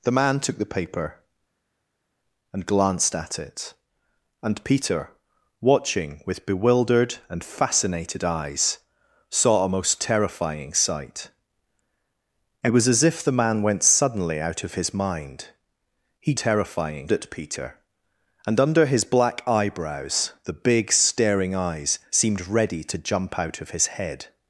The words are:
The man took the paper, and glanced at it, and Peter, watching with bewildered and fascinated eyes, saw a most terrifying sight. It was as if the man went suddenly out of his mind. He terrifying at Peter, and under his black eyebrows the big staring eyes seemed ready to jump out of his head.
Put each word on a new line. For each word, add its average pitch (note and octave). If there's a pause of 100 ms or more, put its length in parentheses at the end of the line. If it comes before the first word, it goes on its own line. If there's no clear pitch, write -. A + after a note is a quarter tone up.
The B2+
man C3+
took -
the G#2+
paper, E2+ (1300)
and F#2
glanced G2
at D#2+
it, - (680)
and G#2+
Peter, G2 (520)
watching F#2
with F#2
bewildered A#2+ (140)
and E2+
fascinated F2
eyes, D#2 (520)
saw G#2+
a F#2+
most F#2
terrifying D#2+
sight. - (1300)
It A#2
was A#2+
as A#2
if D#3+
the C#3
man A2+
went G#2
suddenly F#2+
out E2
of -
his F2
mind. E2 (720)
He D3
terrifying E2
at -
Peter, C#2 (680)
and A2
under D#3
his C3
black A#2+
eyebrows E2 (120)
the F2+
big A#2
staring G2
eyes E2+ (120)
seemed G2
ready G2+
to -
jump F#2
out E2
of -
his E2+
head. D#2 (240)